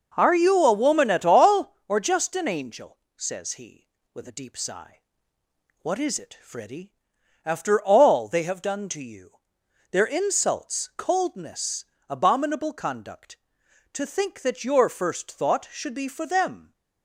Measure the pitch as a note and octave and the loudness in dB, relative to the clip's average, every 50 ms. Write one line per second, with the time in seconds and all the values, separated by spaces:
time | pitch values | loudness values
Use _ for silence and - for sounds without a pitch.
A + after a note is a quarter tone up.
0 | _ _ - - G3 C#4+ F4+ E4+ E4+ F#4 G4 F#4 E4 B3 G#3 G3+ A#3 C#4+ D#4 D#4 | _ _ -2 2 2 4 4 4 4 4 4 4 4 4 4 4 2 2 4 2
1 | C#4 A3 F#3 D#3+ - E3+ F3+ A#3+ D4+ G4+ G#4 G4 D4 _ _ _ _ - G3 A3 | 2 0 0 0 4 6 6 8 8 6 4 2 -2 _ _ _ _ -4 -4 -2
2 | G3 - F#4 E4+ - - - F#4 F4 C4 F3+ D3+ C3 A#2+ - - G#2+ D#2+ _ _ | 0 0 -2 -2 -2 -4 -6 -6 -4 -4 -4 -6 -8 -10 -14 -18 -20 -20 _ _
3 | _ _ _ _ - - A#2+ F#2+ E2+ - - - B2 G2+ F2+ _ _ _ _ _ | _ _ _ _ -10 -10 -10 -8 -10 -10 -12 -12 -14 -20 _ _ _ _ _ _
4 | _ _ _ B2 A#2+ B2 A2+ - C3+ A#2+ _ - - - G2+ F2+ D#2+ D2+ _ _ | _ _ _ -16 -16 -14 -16 -16 -16 -14 _ -10 -10 -10 -10 -14 -16 -20 _ _
5 | _ _ _ _ _ _ _ _ _ _ _ _ _ _ _ _ _ D3 F#3 A3+ | _ _ _ _ _ _ _ _ _ _ _ _ _ _ _ _ _ -6 -4 -4
6 | D4 D4 F#3+ - G2 _ - - _ - - B2 G#2+ G2+ B2+ E3 F#3+ G3+ _ _ | -4 -4 -4 -6 -10 _ -20 -20 _ -14 -14 -14 -12 -12 -14 -16 -16 _ _ _
7 | _ _ _ _ _ _ _ _ _ D#3+ E3 - - G#3 G#3 G#3+ - F#3+ G3 A#3+ | _ _ _ _ _ _ _ _ _ -6 -6 -4 2 2 2 2 4 6 8 8
8 | D4 B3+ E3 B2+ A2 G#2 - E3+ D#3+ E3+ G3 F3+ - G3+ G3 G3+ G3+ F#3 - D3+ | 8 8 6 4 0 -2 -2 -2 -2 -2 -6 -4 -4 -6 -6 -6 -8 -10 -10 -12
9 | C3+ A#2+ G#2+ G2 F2+ - _ _ _ _ _ _ _ _ _ _ _ _ - F3+ | -12 -14 -16 -20 -20 -20 _ _ _ _ _ _ _ _ _ _ _ _ 2 2
10 | G#3+ G#3+ C4+ E4+ G4 G4+ - - - G3 C3 F2+ - _ - - - - _ - | 2 2 0 -2 0 0 0 0 0 0 -2 -2 -6 _ -8 -8 -8 -10 _ -8
11 | - - F4+ F#4 F#4 D#4+ _ G3 E3 A#2+ - - - - - - - _ _ _ | -2 0 0 0 0 -2 _ -10 -14 -12 -10 -10 -8 -8 -8 -10 -12 _ _ _
12 | _ _ C#3+ C3 D3+ F#3 A3+ C4 D4 D4+ D#4 - D#4 D#4 D4+ - - D3+ C3 A#2 | _ _ -4 2 4 4 4 4 0 -4 -4 -6 -6 -8 -8 -6 -8 -6 -6 -8
13 | G#2 G#2+ F2+ _ _ _ - _ _ _ _ _ _ _ _ _ _ _ _ - | -12 -16 -18 _ _ _ -20 _ _ _ _ _ _ _ _ _ _ _ _ -8
14 | C#4+ C#4 - - G4+ F#4+ _ - - B3+ G#3 - - A#3+ C#4+ C4+ A3+ E3+ - - | -8 -6 -4 -4 -4 -4 _ -6 -6 -6 -6 -4 -4 2 4 4 4 4 0 -4
15 | F#3 E3+ C3+ - - - - - D3 C#3 G3 C4 - - - - - D4+ A3+ C#4 | -4 -4 -4 -6 -12 -14 -8 -4 0 0 0 -2 -4 -12 -14 -12 -10 -10 -8 -8
16 | C4+ C4 - - D#4+ C#4+ F4+ F#4 F4+ - A#2+ F2 D#2+ D#2+ _ _ _ _ _ _ | -8 -8 -8 -10 -6 -2 0 0 0 -2 -6 -14 -20 _ _ _ _ _ _ _